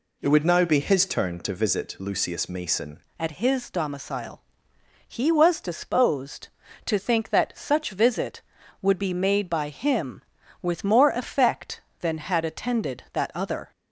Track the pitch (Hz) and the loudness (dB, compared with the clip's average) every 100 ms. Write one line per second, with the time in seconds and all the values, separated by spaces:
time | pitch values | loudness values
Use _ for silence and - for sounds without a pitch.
0 | _ _ 151 151 156 175 170 147 - 196 | _ _ 2 4 4 2 4 2 2 0
1 | - - 92 87 - 92 107 92 - - | 2 0 -2 -2 -6 0 0 0 -6 -8
2 | 95 98 - 85 - 90 87 - 76 76 | -6 -4 -4 -6 -6 -6 -4 -6 -6 -12
3 | _ - 160 - 240 269 - 185 151 139 | _ -8 -8 -2 -2 -2 -4 -4 -4 -6
4 | - 135 120 - _ _ _ _ _ _ | -8 -8 -8 -14 _ _ _ _ _ _
5 | _ - 285 320 330 339 - 160 - 247 | _ -2 2 6 4 4 -6 -8 -2 2
6 | 240 139 139 - - _ - - - 202 | 4 2 -6 -14 -18 _ -20 -12 -4 -2
7 | - 226 - 196 - - - 311 - 185 | 2 0 2 0 0 -6 0 0 0 2
8 | 240 202 123 - _ _ - _ 190 180 | 2 2 -6 -8 _ _ -20 _ 0 0
9 | 196 180 196 202 185 160 147 - 294 240 | 0 0 2 0 0 -2 -4 -2 0 0
10 | 139 98 _ _ - - 175 170 196 226 | -2 -10 _ _ -20 -6 -4 -2 4 6
11 | 285 - - - 254 131 - - _ _ | 6 2 -4 2 2 0 -12 -16 _ _
12 | 170 160 - 175 160 - 247 240 185 123 | -4 -4 -2 -2 -2 -6 -2 -2 -2 -8
13 | - 160 139 170 190 123 - _ _ | -6 -4 -4 -4 -4 -4 -8 _ _